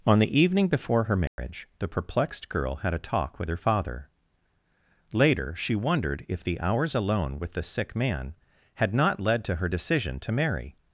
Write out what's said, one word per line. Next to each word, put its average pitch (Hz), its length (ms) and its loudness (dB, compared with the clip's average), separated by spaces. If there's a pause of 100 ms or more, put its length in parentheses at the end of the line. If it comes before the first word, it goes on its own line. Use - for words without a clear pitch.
On 107 140 8
the 107 220 4
evening 185 280 4
before 120 360 2
her 110 120 2
marriage - 520 -4 (100)
the 101 100 -4
perplexed - 640 -2
girl 65 280 -2
had 90 140 -2
a 82 80 -2
talk - 380 -4
with 82 100 -4
her 82 100 -2
father. 87 520 -2 (1040)
Later 107 420 2
she - 200 -2
wondered 104 520 -2
if - 160 -4
the 87 160 -2
hours 120 360 0
alone 98 420 0
with 85 160 -6
the 87 80 -4
sick - 340 -4
man 82 380 -4 (420)
had 104 200 0
not 151 240 2
led 107 260 0
to 95 100 0
her 85 140 -2
decision 87 520 0
to - 120 -6
marry. 113 460 -2 (160)